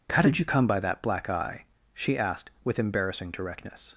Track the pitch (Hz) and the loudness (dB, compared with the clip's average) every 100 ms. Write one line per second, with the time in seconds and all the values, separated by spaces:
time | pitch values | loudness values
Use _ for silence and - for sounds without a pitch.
0 | - - 139 156 170 139 120 101 92 - | 2 4 6 4 2 4 4 2 0 -2
1 | 117 92 - 87 - - _ _ _ - | -2 -2 -2 -4 -4 -8 _ _ _ -6
2 | - 135 101 85 - _ 127 120 107 101 | -2 0 -2 -4 -12 _ -2 0 0 0
3 | 95 - 90 85 90 85 90 - - | 0 -4 -8 -6 -8 -8 -14 -14 -14